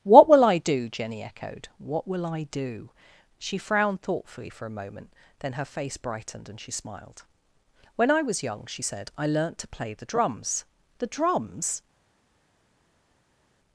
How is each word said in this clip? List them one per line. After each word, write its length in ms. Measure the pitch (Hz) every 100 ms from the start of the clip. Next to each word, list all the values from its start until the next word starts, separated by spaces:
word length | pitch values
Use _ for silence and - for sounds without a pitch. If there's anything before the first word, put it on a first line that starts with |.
"What 240 | 196 240 320
will 160 | 285
I 140 | 233 175
do," 320 | 170 135 117
Jenny 320 | - 113 110
echoed, 480 | 107 - 107 107 - _
"what 300 | 127 156 -
will 180 | 185
I 180 | 170 160
do?" 440 | 151 143 135 107 110 _ - - _ _
She 220 | - 190
frowned 420 | - 208 208 190
thoughtfully 480 | - 165 - - 113
for 160 | -
a 140 | 113 107
moment; 320 | 98 104 - _ - _
then 140 | 139
her 120 | 127
face 300 | 139 - 139 -
brightened 520 | 127 110 - 117 107
and 100 | 104
she 120 | -
smiled. 520 | - 117 101 107 - - _ _ _ _ _ - -
"When 120 | 247
I 140 | 311
was 200 | 277 180
young," 220 | 123 107
she 160 | - -
said, 320 | - 101 104 -
"I 80 | 151
learnt 320 | 151 160 -
to 100 | -
play 260 | - 120
the 120 | 107 120
drums." 580 | 233 202 101 - - - _ _ _
"The 80 | 247
drums?" 760 | - 330 339 208 - 170 - _ _ _ _ _ _ _ _ _ _ _ _ _ _ _ _ _ _ _